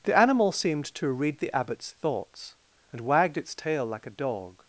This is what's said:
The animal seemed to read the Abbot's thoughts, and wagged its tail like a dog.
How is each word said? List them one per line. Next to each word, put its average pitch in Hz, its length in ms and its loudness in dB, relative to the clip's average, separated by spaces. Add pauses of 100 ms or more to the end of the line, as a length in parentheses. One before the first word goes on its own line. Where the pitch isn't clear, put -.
The 202 140 4
animal 233 340 6
seemed 151 340 -2 (100)
to 147 160 -2
read 147 280 -2
the - 160 -4
Abbot's 120 460 -4
thoughts, - 560 -6 (360)
and 117 100 -10
wagged 147 340 2
its - 180 -8
tail 156 300 -2
like 110 220 -8
a 123 40 -10
dog. 101 440 -6 (140)